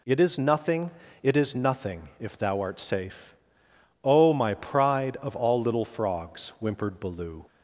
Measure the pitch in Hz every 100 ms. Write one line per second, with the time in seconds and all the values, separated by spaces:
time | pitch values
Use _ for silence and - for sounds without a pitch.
0 | - 131 175 - 139 151 160 165 175 -
1 | - - 135 143 139 127 131 131 101 85
2 | 80 - 110 - 104 98 95 98 - 98
3 | 92 - - _ _ _ _ _ _ _
4 | 135 147 160 147 110 101 - 143 139 135
5 | 135 127 - - 120 120 117 117 107 -
6 | 104 87 82 - - - 110 104 104 90
7 | 95 87 85 80 82 _